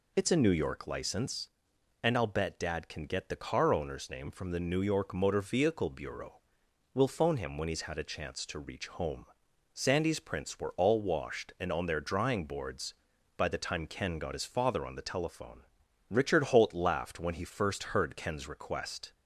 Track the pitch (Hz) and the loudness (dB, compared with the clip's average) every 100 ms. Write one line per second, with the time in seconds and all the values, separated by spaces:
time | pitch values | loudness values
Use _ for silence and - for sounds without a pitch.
0 | _ - - 175 110 85 69 64 - 67 | _ 0 4 6 6 6 2 -4 -6 -4
1 | - 95 127 - - _ _ _ _ _ | -2 -2 -4 -6 -10 _ _ _ _ _
2 | 117 120 113 101 90 - 87 82 - - | 2 4 2 2 0 -2 -2 -2 -6 -10
3 | 76 92 - 85 - 113 156 95 71 69 | -4 -4 -4 -8 -2 2 4 2 0 -8
4 | - 65 71 - 92 87 87 92 101 98 | -10 -8 -10 -6 -4 -2 0 2 2 2
5 | 98 92 98 101 98 123 151 - 87 67 | 0 2 4 2 0 2 2 0 -4 -4
6 | 69 62 - - _ _ _ _ _ 127 | -10 -10 -14 -16 _ _ _ _ _ 2
7 | 135 - 165 147 76 71 82 80 - 76 | 2 4 2 2 -2 -4 -2 -4 -4 -6
8 | 73 - 73 - - 78 67 65 - - | -6 -8 -8 -8 -10 -8 -10 -10 -12 -4
9 | 85 64 - _ _ _ _ - - 143 | -4 -4 -12 _ _ _ _ -2 2 4
10 | 160 156 - 80 - - 82 - 92 113 | 2 -2 -4 -8 -6 -6 -6 4 4 6
11 | 101 78 62 - - - 90 82 87 78 | 2 -2 -2 -8 -10 -6 -2 0 0 -2
12 | 73 95 123 113 73 71 67 65 - - | 0 0 0 -2 -4 -6 -6 -8 -12 -12
13 | _ _ _ - 90 - - 87 78 - | _ _ _ -2 0 0 -2 -4 -4 -4
14 | 98 82 71 69 - - 127 92 65 65 | -4 -2 -6 -6 -4 0 0 0 -6 -8
15 | - 95 82 - 60 58 - _ _ _ | -6 -4 -4 -8 -16 -16 -20 _ _ _
16 | _ 107 - 170 135 120 107 87 87 73 | _ 0 4 4 8 6 6 4 2 2
17 | 60 - 85 80 - - 101 - - 104 | -4 -4 -4 -4 -8 -2 -2 -2 -2 0
18 | 78 - - 76 69 69 - 76 - - | 0 -2 -6 -6 -8 -12 -6 -6 -6 -12
19 | - _ | -14 _